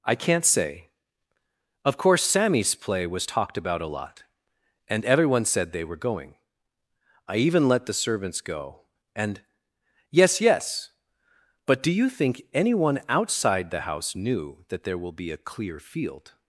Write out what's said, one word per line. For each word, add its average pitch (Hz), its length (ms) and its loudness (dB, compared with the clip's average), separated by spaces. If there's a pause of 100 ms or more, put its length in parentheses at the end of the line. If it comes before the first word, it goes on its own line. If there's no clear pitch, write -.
"I 117 120 2
can't 170 300 2
say. 82 440 2 (960)
Of 139 120 2
course, 185 260 4
Sammy's 190 520 2
play 92 320 -4
was 90 200 -4
talked - 320 -2
about 85 240 -2
a 80 60 -6
lot, 69 360 -12 (640)
and 110 180 -2
everyone 131 400 4
said 87 260 0
they 85 120 -6
were 80 120 -8
going. 80 400 -6 (920)
I 98 80 -6
even 151 320 4
let 123 180 4
the 107 80 -6
servants 98 480 -4
go, 73 400 -10 (340)
and" 107 260 -4 (680)
"Yes, 180 320 4
yes! - 500 0 (760)
But 131 180 2
do 165 80 2
you 240 180 2
think 131 320 0 (120)
anyone 160 540 2
outside 110 600 0
the 82 120 -4
house 78 340 -6
knew 85 540 -4
that 92 140 -8
there 92 140 -4
will 87 140 -8
be 82 200 -8
a 78 60 -8
clear 87 420 -10
field?" 85 540 -10 (140)